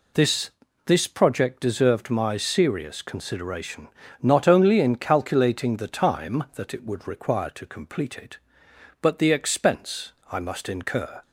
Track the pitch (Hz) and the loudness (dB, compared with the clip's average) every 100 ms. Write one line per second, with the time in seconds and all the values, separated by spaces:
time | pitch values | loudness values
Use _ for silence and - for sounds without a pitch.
0 | _ - 147 - - _ _ _ - 175 | _ 2 2 0 -6 _ _ _ 0 2
1 | - - 165 123 127 - 127 110 131 113 | 0 2 2 4 -2 0 -2 4 4 4
2 | - 113 110 104 - - 165 95 76 - | -2 -2 -2 -2 -2 2 2 0 -8 -12
3 | - - - 95 87 87 82 - 76 _ | -12 -12 -8 -8 -8 -8 -10 -14 -20 _
4 | - - 123 143 175 180 190 214 131 120 | -20 -4 2 4 6 6 6 6 2 0
5 | - 151 - 143 123 117 123 110 107 - | 2 0 2 2 2 0 -4 -4 -6 0
6 | 180 92 80 131 - - - 127 113 98 | 0 0 -6 -6 -6 -12 -10 -10 -8 -10
7 | - 87 - 110 82 - 92 - 76 - | -10 -8 -4 -2 -4 -12 -16 -16 -10 -8
8 | 143 - - - _ _ _ _ - _ | -8 -8 -18 -20 _ _ _ _ -20 _
9 | 160 156 156 147 - - 175 127 - - | -2 2 0 2 -2 0 0 0 -10 -12
10 | - _ _ 95 87 - - 95 - 127 | -14 _ _ -8 -6 -8 -8 -8 -4 -6
11 | 87 - _ | -6 -14 _